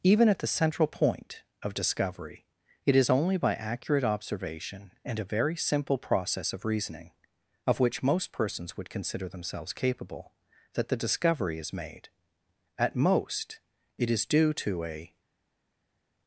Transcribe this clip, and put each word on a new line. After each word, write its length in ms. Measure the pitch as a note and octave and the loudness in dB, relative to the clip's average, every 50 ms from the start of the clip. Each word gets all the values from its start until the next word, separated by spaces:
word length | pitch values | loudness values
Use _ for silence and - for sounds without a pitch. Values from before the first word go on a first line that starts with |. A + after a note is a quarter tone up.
| - | 6
Even 240 | F#3 G#3 G#3+ A#3 | 6 6 8 6
at 120 | A3 F#3+ - | 6 6 2
the 80 | - | 0
"central 400 | - - - E3 D#3 - - D#3+ | -4 0 2 2 0 4 2 0
point" 580 | - - - D#3 B2 F#2+ - - _ - - _ _ _ _ | 0 4 2 2 2 2 -2 -10 _ -16 -18 _ _ _ _
of 120 | - G#2+ G2 | -6 -4 -4
discovery, 720 | - F2+ - - - G2+ F#2 F#2 - E2 D#2 D#2+ - _ _ _ _ _ _ _ _ _ | -2 -2 -2 0 0 0 -2 -2 -6 -10 -10 -12 -16 _ _ _ _ _ _ _ _ _
it 100 | - C3 | 4 6
is 140 | C3+ B2 - | 6 6 6
only 260 | C3 C3+ D#3+ F#3 F#3+ | 4 4 4 2 0
by 180 | F3 C#3+ A2 F#2+ | 2 2 2 0
accurate 500 | - A2 G#2+ A#2 - - - D3+ C#3 C3 | 0 -4 -6 -6 -6 -2 0 0 2 2
observation 880 | A2+ G#2+ G#2 - - G#2+ F#2 G2 D#2+ E2 D#2+ - - - G2 G2+ F#2+ _ _ _ | 0 0 -2 -2 -6 -4 -4 -4 -6 -6 -6 -8 -10 -10 -12 -14 -16 _ _ _
and 160 | - A#2 A2 | -4 -4 -4
a 160 | G2+ - G#2+ | -4 -2 0
very 220 | G#2+ C3 D3+ E3+ | 0 0 0 -2
simple 400 | - - - D3 D3 C#3+ - C#3 | -4 -2 0 0 0 2 0 -2
process 560 | B2+ - - A#2 F#2+ F2+ - - F#2+ F2 - - | -2 2 2 2 2 2 -2 -6 -4 -4 -6 -6
of 100 | F#2 - | -4 -2
reasoning, 480 | A2+ A2 G#2+ - - E2 D#2+ E2 E2+ _ _ _ _ _ _ _ _ _ _ _ | 0 0 0 -2 -4 -8 -12 -12 -18 _ _ _ _ _ _ _ _ _ _ _
of 120 | - B2 - | 0 4 4
which 220 | B2 A#2+ - - | 4 2 2 0
most 300 | - C3+ D#3 F#3 - - | 0 2 2 0 -2 -6
persons 460 | - - A2 G2+ - - F2 F2 - | -2 -2 -2 -2 -2 -8 -8 -8 -8
would 100 | - F2+ | -10 -10
consider 400 | - - G#2 F#2 - - G2 F#2+ | -6 -8 -6 -6 -6 -6 -6 -6
themselves 460 | F2 - F2 E2+ - - E2+ D#2+ - - | -6 -8 -10 -10 -8 -8 -8 -8 -8 -6
capable, 580 | - - B2+ B2 - F#2+ F2+ E2+ - - - _ _ _ _ _ _ _ _ _ | -2 -2 -2 0 -2 -8 -10 -10 -12 -12 -16 _ _ _ _ _ _ _ _ _
that 140 | - A#2 | -4 0
the 80 | - B2+ | 0 0
discovery 600 | A2+ A#2 G#2+ - - - E3+ E3 C3+ G#2+ F2 D#2+ | -2 0 -4 -2 0 2 0 2 2 -2 -2 -2
is 160 | D#2+ D2+ - - | -4 -6 -8 -8
made. 340 | F2+ D#2+ D2+ - - - - _ _ _ _ _ _ _ _ _ _ _ _ _ | -8 -8 -8 -12 -16 -20 -20 _ _ _ _ _ _ _ _ _ _ _ _ _
At 180 | - A#2 - - | -2 -2 0 2
most 640 | B2 C#3 F3+ G3 - - - - - - - - - _ _ _ _ _ _ _ | 2 2 4 4 2 0 -2 -8 -10 -10 -10 -16 -20 _ _ _ _ _ _ _
it 120 | - A#2+ A#2 | -4 0 0
is 140 | A#2 G#2+ - | 0 -2 0
due 300 | _ - D#3 D#3+ D#3 D3+ | _ 4 4 4 4 0
to 320 | - - G#2+ F#2 E2+ E2 | -2 -4 -2 -2 -2 -4
a 280 | E2 D#2+ D#2 E2+ - _ _ _ _ _ _ _ _ _ _ _ _ _ _ _ _ _ _ _ _ _ _ _ | -4 -6 -8 -10 -14 _ _ _ _ _ _ _ _ _ _ _ _ _ _ _ _ _ _ _ _ _ _ _